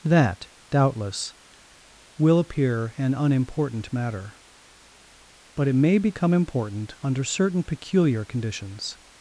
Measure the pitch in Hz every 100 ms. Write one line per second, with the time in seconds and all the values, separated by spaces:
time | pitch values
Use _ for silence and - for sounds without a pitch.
0 | 156 170 117 90 - - - 143 135 117
1 | 101 - - - - - - - - -
2 | - - 156 170 170 - 135 117 113 -
3 | 135 135 147 135 127 - 143 113 - 123
4 | 120 104 101 - - - - - - -
5 | - - - - - - 139 131 156 208
6 | 208 - 175 175 170 127 104 104 107 -
7 | 139 131 135 - 190 180 - 151 - 190
8 | 160 113 104 123 110 - 101 101 - -
9 | - -